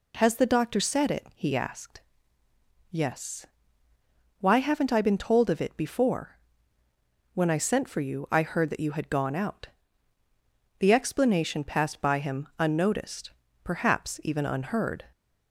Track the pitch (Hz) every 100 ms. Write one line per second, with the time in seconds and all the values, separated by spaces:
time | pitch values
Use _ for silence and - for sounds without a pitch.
0 | _ - 226 226 247 240 233 208 - 277
1 | 285 151 - _ 151 131 - - - -
2 | _ _ _ _ _ _ _ _ _ 165
3 | 143 - - - - _ _ _ _ _
4 | _ _ _ _ 190 233 269 302 285 220
5 | 208 196 - 233 220 160 139 - 156 -
6 | 247 165 - _ _ _ _ _ _ _
7 | _ _ _ - 175 156 - 254 - -
8 | 139 135 147 160 160 175 160 - 151 151
9 | 147 143 135 151 202 - - _ _ _
10 | _ _ _ _ _ _ _ _ 190 240
11 | - - 262 180 156 156 143 156 151 -
12 | 143 139 143 135 151 - 160 156 190 208
13 | - - - _ _ _ - 175 233 143
14 | - - - 151 143 131 131 226 175 -
15 | - _ _ _ _